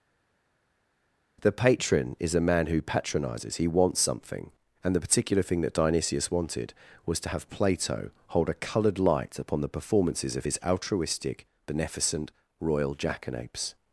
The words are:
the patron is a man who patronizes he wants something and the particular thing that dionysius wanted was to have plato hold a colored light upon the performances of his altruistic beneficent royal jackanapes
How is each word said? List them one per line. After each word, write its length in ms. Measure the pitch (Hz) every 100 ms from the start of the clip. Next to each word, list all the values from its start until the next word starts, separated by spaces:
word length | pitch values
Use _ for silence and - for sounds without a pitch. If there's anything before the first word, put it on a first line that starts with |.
| _ _ _ _ _ _ _ _ _ _ _ _ _ _
the 120 | 104
patron 640 | - 127 - - 82 64 -
is 160 | 82 85
a 60 |
man 240 | 85 85 78
who 160 | 80
patronizes 760 | - - - 80 67 58 55 -
he 120 | 85
wants 340 | 85 90 -
something 500 | - 60 - 50 50 _ _ _
and 100 | 92
the 60 | 90
particular 420 | 80 - - 98
thing 200 | - 87
that 140 | 78 -
dionysius 540 | 80 82 - 71 -
wanted 440 | 87 82 - 57 - - - -
was 160 | 82
to 80 | -
have 220 | 87 -
plato 580 | - 101 90 - 57 50 _ _
hold 220 | 87 80
a 60 | 80
colored 420 | - 117 107 92
light 400 | 92 73 58 -
upon 240 | 73 76
the 80 | 71
performances 680 | 76 - 107 85 - 67 64
of 120 |
his 160 | 71 -
altruistic 840 | 87 92 - 101 76 - 69 60 _ _ -
beneficent 640 | 73 78 - - 80 76 _ _ _
royal 340 | 80 73 71
jackanapes 800 | 71 80 76 - 62 60 - - - _